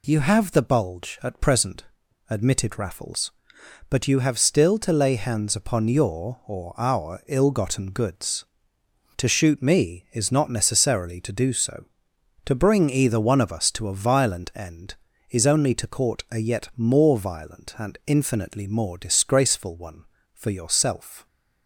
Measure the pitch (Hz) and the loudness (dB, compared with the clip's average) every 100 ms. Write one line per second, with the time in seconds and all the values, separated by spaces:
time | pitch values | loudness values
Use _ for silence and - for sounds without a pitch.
0 | - 156 139 220 190 156 117 123 92 90 | 2 2 4 2 4 2 4 0 0 -8
1 | - - - - - 127 95 85 - _ | -14 -10 -10 0 2 2 0 -8 -20 _
2 | _ _ _ 107 120 131 110 - 95 - | _ _ _ 0 2 2 -2 -6 -10 -10
3 | - - - _ _ - - - - 135 | -12 -8 -8 _ _ -20 -20 -20 -2 -2
4 | - 135 131 113 - - 160 220 - 156 | 2 0 0 0 2 4 4 2 0 2
5 | 139 123 127 113 104 101 - 117 110 135 | 2 0 -2 -4 -4 -6 -2 0 2 2
6 | 123 80 98 123 - 98 87 - 120 120 | 2 -2 -10 -10 -10 -10 -10 -4 -2 -2
7 | 80 92 - 135 139 123 95 - 95 95 | -4 -12 -4 2 2 2 -2 -4 -6 -4
8 | 107 - - - - _ _ _ _ _ | -4 -6 -8 -8 -10 _ _ _ _ _
9 | _ - 123 - 156 147 131 180 90 87 | _ -4 -2 4 4 4 2 2 0 -6
10 | _ 117 98 131 151 117 - - 147 110 | _ -6 0 0 0 0 0 2 2 0
11 | 87 87 - 101 131 117 - - - _ | -4 -10 -10 -2 -2 0 -6 -8 -20 _
12 | _ _ _ _ - 127 190 214 151 131 | _ _ _ _ -4 2 4 4 2 4
13 | 127 110 110 135 113 82 - - 107 98 | 2 4 4 2 2 -2 -4 -2 -6 -2
14 | 110 135 123 87 90 - 95 82 92 - | 2 2 2 -2 -10 -12 -14 -14 -18 -18
15 | _ _ _ 120 139 151 139 117 - - | _ _ _ 0 4 4 2 0 -4 -4
16 | 127 - - 117 110 117 - 120 113 135 | -4 -4 -8 -6 -2 -4 -6 -2 4 6
17 | 156 120 92 82 78 - - - 104 - | 6 4 -2 -10 -14 -18 -18 -12 -12 -10
18 | - 147 - 117 92 107 98 113 104 87 | 0 0 2 -4 -6 -10 -6 -4 -4 -8
19 | 87 - - 135 131 - 95 82 85 80 | -2 0 2 2 2 0 -4 -10 -16 -16
20 | - _ _ _ 110 95 85 - 127 - | -20 _ _ _ -6 -6 -2 -2 0 -4
21 | - - _ _ _ _ | -12 -20 _ _ _ _